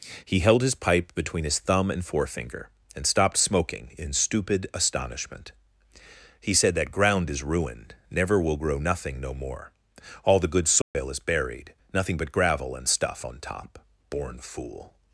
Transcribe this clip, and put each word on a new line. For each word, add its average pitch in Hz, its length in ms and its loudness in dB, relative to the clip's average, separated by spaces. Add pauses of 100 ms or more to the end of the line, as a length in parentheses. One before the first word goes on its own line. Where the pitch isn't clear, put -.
(240)
He 95 140 2
held 110 240 6
his 131 100 2
pipe 87 400 2
between 82 300 -4
his 76 160 0
thumb 95 320 2
and 90 120 -4
forefinger, - 680 -4 (240)
and - 100 -10
stopped 98 320 4
smoking 82 640 0
in 71 140 -6
stupid 98 600 0
astonishment. - 760 -4 (880)
He 101 160 -2
said 92 180 4
"That 78 180 -2
ground 95 380 2
is 69 140 -4
ruined, 62 500 -2 (160)
never 92 320 2
will 80 160 2
grow 71 220 -2
nothing 76 420 -4
no 64 140 -6
more; 65 380 -10 (500)
all 98 160 6
the 87 80 2
good 82 200 2
soil - 440 2
is 67 80 -8
buried; 67 560 -4 (180)
nothing 95 240 0
but 71 140 -4
gravel 73 440 2
and 64 140 -4
stuff - 380 -2
on 60 160 -12
top; - 440 -14 (240)
born 64 300 -6
fool." 55 560 -14 (180)